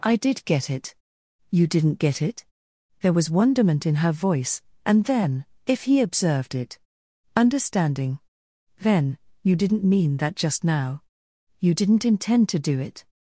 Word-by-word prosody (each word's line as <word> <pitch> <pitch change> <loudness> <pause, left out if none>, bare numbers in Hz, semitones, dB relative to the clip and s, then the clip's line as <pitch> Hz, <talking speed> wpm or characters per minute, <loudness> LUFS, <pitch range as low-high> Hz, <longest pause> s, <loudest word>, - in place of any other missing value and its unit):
"I 225 +1 +3
did 265 +2 -1
get 155 -4 0
it." 130 -1 -7 0.5
"You 175 -2 +3
didn't 155 -2 +1
get 150 -4 0
it?" 205 +10 -4 0.6
There 185 -2 +3
was 170 -2 +1
wonderment 195 - +3
in 155 -2 +1
her 165 +3 +2
voice, 155 -5 -1 0.2
and 210 0 +4
then, 175 - -1 0.2
if 260 -1 -1
he 270 +1 +4
observed 155 - -1
it, 125 -2 -8 0.6
understanding. 170 - +1 0.6
"Then 175 -10 +1 0.3
you 190 -3 +3
didn't 200 +3 0
mean 190 -7 +2
that 150 +2 -3
just 160 -1 -1
now? 145 -4 -2 0.6
You 180 -3 +3
didn't 210 +5 +2
intend 220 0 +3
to 175 - -1
do 140 -2 -2
it? 135 - -10
170 Hz, 155 wpm, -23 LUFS, 145-215 Hz, 0.6 s, and